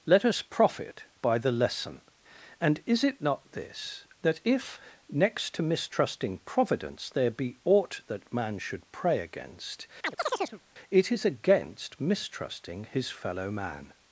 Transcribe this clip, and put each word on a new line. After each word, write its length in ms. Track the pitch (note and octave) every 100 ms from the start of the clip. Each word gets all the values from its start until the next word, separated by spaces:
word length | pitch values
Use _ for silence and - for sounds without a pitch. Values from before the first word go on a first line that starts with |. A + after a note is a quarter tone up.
| -
Let 180 | F#3+
us 160 | A#3+ -
profit 640 | - - - - - - - _
by 180 | B2 A#2
the 120 | B2+
lesson; 520 | A#2+ A#2 - - C2+ _ _ - - - -
and 240 | E3 D3+ -
is 160 | A#3
it 180 | C#4+ C4
not 300 | D3 C3+ _
this: 560 | - C#2+ - - - - -
that 180 | E3 D#3+
if, 360 | A3+ B3+ - - - - -
next 460 | C#3+ G3+ - - -
to 60 |
mistrusting 760 | D#3+ E3 - - C3+ - A2+ F#2+ -
Providence, 640 | - B3+ G#2+ C#2 - -
there 220 | C#3+ B2
be 240 | A2 B2+ -
aught 380 | - G3+ F3 - -
that 260 | G2+ -
man 280 | A#2+ A2 G2+
should 320 | - F2+ _
pray 260 | - F3+ C3
against, 680 | E2+ - C2 - - - - - E4 - - A#4+ F4+ G3+ _ - -
it 220 | F3+ F#3+
is 160 | A#3+ F3
against 760 | B2+ - F#3 D2 G2+ - -
mistrusting 840 | C#3+ G3+ - - - - - F2+
his 260 | G#2+ C3+ B2
fellow 400 | - G2+ F2+ F#2+
man. 420 | G#2 F#2+ C#2+ C#2 - _